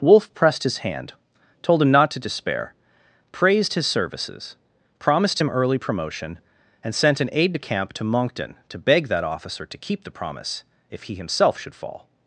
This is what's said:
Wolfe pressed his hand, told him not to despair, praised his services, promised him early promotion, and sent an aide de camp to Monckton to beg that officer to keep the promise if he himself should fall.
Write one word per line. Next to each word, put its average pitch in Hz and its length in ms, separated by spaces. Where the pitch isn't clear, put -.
Wolfe 202 320
pressed 156 300
his - 160
hand, 73 340
told 165 200
him 139 100
not 143 200
to - 80
despair, 71 540
praised 196 440
his 165 120
services, - 720
promised 175 420
him 151 100
early 127 280
promotion, 85 600
and 110 100
sent 147 260
an 131 120
aide 170 220
de 170 80
camp 98 340
to - 100
Monckton 110 520
to - 80
beg 143 300
that 87 160
officer 80 420
to - 120
keep - 260
the 87 80
promise - 520
if - 140
he 104 120
himself 90 440
should - 160
fall. - 320